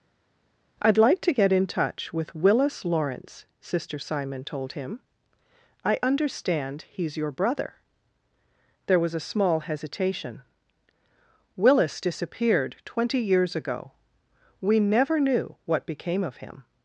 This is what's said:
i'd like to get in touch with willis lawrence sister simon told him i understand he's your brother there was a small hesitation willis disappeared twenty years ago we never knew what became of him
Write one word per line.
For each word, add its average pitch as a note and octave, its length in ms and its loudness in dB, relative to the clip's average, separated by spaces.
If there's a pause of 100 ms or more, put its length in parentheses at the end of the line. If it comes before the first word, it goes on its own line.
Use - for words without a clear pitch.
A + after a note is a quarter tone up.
(800)
i'd G#3+ 180 4
like A#3 240 6
to E4 120 2
get G3 180 4
in F#3+ 140 4
touch - 480 -4
with D#3+ 220 -4
willis G#3+ 500 2
lawrence D#3 600 -2 (140)
sister - 380 -4
simon C#3 460 -6
told C3+ 300 -6
him D3 260 -8 (840)
i G#3+ 200 0
understand E3+ 800 -2
he's D#3+ 340 -6
your D3+ 140 -2
brother G#3 460 -2 (1080)
there F#3 140 4
was E3 160 0
a D#3+ 140 -6
small F3+ 320 2
hesitation D3+ 840 -6 (1120)
willis G#3 440 4
disappeared E3+ 840 -2
twenty A#3+ 360 -2
years F#3 360 2
ago C3 380 -6 (680)
we G#3+ 220 2
never A#3+ 360 2
knew C4+ 380 0 (100)
what D#3+ 200 0
became F3 400 -4
of B2+ 120 -8
him - 280 -14 (180)